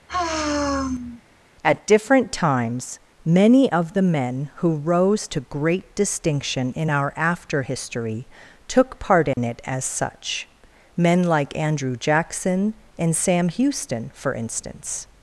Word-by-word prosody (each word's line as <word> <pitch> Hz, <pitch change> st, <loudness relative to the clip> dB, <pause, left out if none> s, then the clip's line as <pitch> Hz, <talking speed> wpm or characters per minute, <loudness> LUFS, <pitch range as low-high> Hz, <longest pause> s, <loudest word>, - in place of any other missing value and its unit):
At -, -, +2 dB
different 215 Hz, +5 st, +5 dB
times 125 Hz, -6 st, -1 dB, 0.3 s
many 220 Hz, +10 st, +7 dB
of 165 Hz, 0 st, 0 dB
the 195 Hz, -, +1 dB
men 140 Hz, -6 st, 0 dB
who 170 Hz, -2 st, +1 dB
rose 175 Hz, +7 st, +2 dB
to 155 Hz, -, -5 dB
great 160 Hz, +8 st, -3 dB
distinction 140 Hz, -10 st, -1 dB
in 160 Hz, -1 st, -2 dB
our 140 Hz, -1 st, +1 dB
after 160 Hz, -2 st, -1 dB
history 120 Hz, -2 st, -6 dB, 0.4 s
took 255 Hz, +1 st, +2 dB
part 175 Hz, -6 st, +4 dB
in 130 Hz, -3 st, -1 dB
it 120 Hz, 0 st, -6 dB
as 130 Hz, 0 st, -4 dB
such: -, -, -4 dB, 0.5 s
men 175 Hz, +1 st, +4 dB
like 155 Hz, -5 st, +1 dB
Andrew 145 Hz, -5 st, -2 dB
Jackson 180 Hz, -, 0 dB, 0.2 s
and 165 Hz, -1 st, +1 dB
Sam 175 Hz, +1 st, +2 dB
Houston, 170 Hz, -, -2 dB
for 135 Hz, -2 st, -3 dB
instance. 115 Hz, 0 st, -6 dB
160 Hz, 120 wpm, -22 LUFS, 130-180 Hz, 0.5 s, many